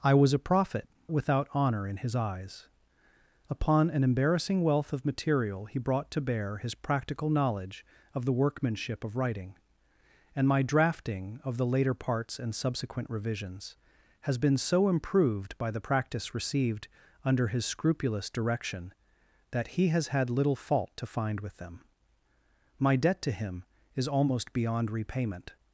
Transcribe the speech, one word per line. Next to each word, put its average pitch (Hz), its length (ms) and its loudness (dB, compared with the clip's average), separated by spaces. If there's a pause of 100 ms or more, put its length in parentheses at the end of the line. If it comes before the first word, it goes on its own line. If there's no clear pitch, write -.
I 139 120 6
was 139 180 8
a 143 60 2
prophet - 480 0 (240)
without 143 420 0
honor 120 320 0
in 98 120 -4
his 120 180 -4
eyes. 95 500 -4 (840)
Upon 156 400 4
an 135 140 2
embarrassing 160 600 2
wealth 147 280 2
of 139 140 -6
material 117 600 0
he 135 120 -8
brought 131 340 -2
to 156 100 -2
bear 113 360 -2
his 117 160 -6
practical 147 560 -4
knowledge 113 560 -2 (300)
of 127 100 -2
the 135 60 2
workmanship 123 720 -2
of 110 120 -8
writing; 104 400 -4 (800)
and 135 120 4
my 135 160 4
drafting 117 800 0
of 123 140 -4
the 127 80 2
later 131 280 2
parts 117 460 -4
and 117 160 -4
subsequent - 560 -4
revisions 101 640 -6 (460)
has 127 180 -2
been 139 180 4
so 190 320 2
improved 139 720 2
by 117 100 -2
the 107 120 -6
practice 127 540 -2
received 117 540 -2 (380)
under 127 240 2
his 117 160 -2
scrupulous 127 640 -2
direction 110 640 -4 (580)
that 120 240 -4
he 180 140 4
has 160 180 0
had 131 220 0
little 139 260 2
fault - 400 -2
to - 100 -8
find 107 360 -2
with 101 160 -10
them. 87 240 -14 (1000)
My 135 160 4
debt 156 280 0
to 139 80 -2
him 92 340 -6 (280)
is 127 140 -4
almost 139 460 0
beyond 113 360 0
repayment. 110 640 -4 (220)